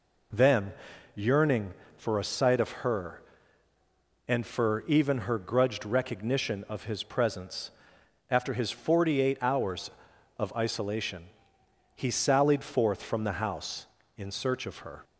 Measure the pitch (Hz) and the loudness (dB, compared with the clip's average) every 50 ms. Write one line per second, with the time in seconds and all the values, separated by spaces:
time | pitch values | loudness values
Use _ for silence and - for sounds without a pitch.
0 | _ _ _ _ _ _ 110 104 127 143 131 110 98 101 101 - - - - - | _ _ _ _ _ _ 4 6 6 6 6 4 2 -4 -10 -12 -16 -18 -18 -20
1 | - - _ 104 101 113 135 147 156 151 135 113 101 95 90 - - - - - | -20 -16 _ -2 2 4 4 4 4 4 2 0 0 -4 -10 -14 -20 -20 -20 -8
2 | - 117 110 101 107 - - - 139 127 127 120 110 - - - - 127 117 101 | -2 0 0 0 0 -2 -2 2 4 4 4 4 0 -2 -4 -4 -2 -2 -2 -2
3 | 90 82 - - - - - _ _ _ _ _ _ _ _ _ _ _ _ _ | -4 -8 -12 -16 -20 -20 -20 _ _ _ _ _ _ _ _ _ _ _ _ _
4 | _ _ _ _ _ - 123 120 113 - - - 117 110 107 107 - - 147 151 | _ _ _ _ _ -2 -2 -2 -2 -4 0 2 2 2 2 0 0 2 2 4
5 | 147 139 139 120 98 104 120 107 90 90 110 127 131 127 107 - - 107 110 131 | 4 2 0 -2 0 -2 -2 -2 -2 0 2 4 4 2 0 -6 -4 0 0 0
6 | 127 - 117 95 104 117 135 135 - - 110 98 101 - 107 104 - 120 110 95 | 0 -2 -8 -6 -2 -2 -2 0 0 -2 -4 -6 -4 -8 -8 -8 -6 -6 -6 -6
7 | - - - - 120 110 - 95 92 92 - - - - _ _ - - - - | -8 -6 0 0 0 0 0 -4 -12 -12 -12 -12 -12 -14 _ _ -20 -20 -20 -20
8 | _ _ _ _ _ _ 127 127 - - 117 110 117 104 - - - - 165 170 | _ _ _ _ _ _ 0 0 0 0 -2 -2 -2 -4 -6 -6 0 2 4 4
9 | 170 160 147 135 131 135 135 - 123 123 139 135 113 95 90 87 - - - - | 4 4 2 2 2 2 0 0 0 0 2 2 0 -2 -4 -6 -8 -14 -16 -18
10 | - - _ - _ _ _ - 110 95 - 117 113 113 - - 104 101 107 113 | -20 -20 _ -20 _ _ _ -4 -4 -2 0 -2 -2 -2 -2 -4 -4 -4 -2 -4
11 | 104 - - 85 85 92 - _ _ _ _ _ _ _ _ _ _ _ _ - | -4 -6 -8 -10 -14 -18 -20 _ _ _ _ _ _ _ _ _ _ _ _ -4
12 | - 127 117 - - - 135 139 143 147 147 139 - - - 131 117 107 98 - | -2 -2 -2 0 2 4 4 6 6 4 4 2 0 -2 0 2 2 2 2 0
13 | - - - 110 107 107 98 90 110 104 90 - - - - - - _ _ _ | -2 -4 -2 -2 -2 -2 -2 -2 -2 -4 -4 -6 -8 -10 -10 -12 -14 _ _ _
14 | _ _ _ - 101 98 98 - - 131 127 127 - 98 87 - - 76 71 - | _ _ _ -12 -10 -10 -8 -4 -2 -4 -4 -2 -6 -10 -10 -10 -14 -14 -14 -16
15 | - _ _ | -18 _ _